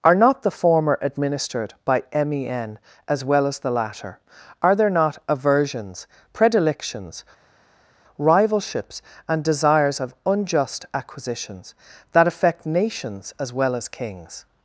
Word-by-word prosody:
Are 165 +2 +8
not 245 +7 +5
the 205 - +1
former 160 -5 +3
administered 140 -6 -3
by 130 -2 +2
M 150 0 0
E 135 -3 -4
N 115 -4 -7 0.3
as 145 -2 -1
well 140 +1 +3
as 140 0 -3
the 135 - -4
latter? 110 -4 -4 0.4
Are 180 +3 +5
there 215 0 +3
not 160 -5 +1
aversions, 140 -9 0 0.3
predilections, 160 - 0 0.9
rivalships, 195 +8 +2 0.3
and 160 -1 -1
desires 150 -2 +3
of 130 -1 -7
unjust 190 - 0
acquisitions, 105 -6 -8 0.4
that 165 0 +7
affect 170 0 0
nations 160 - -3
as 135 -4 -6
well 130 0 0
as 120 -2 -6
kings? 95 -9 -11
145 Hz, 130 wpm, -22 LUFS, 125-165 Hz, 0.9 s, Are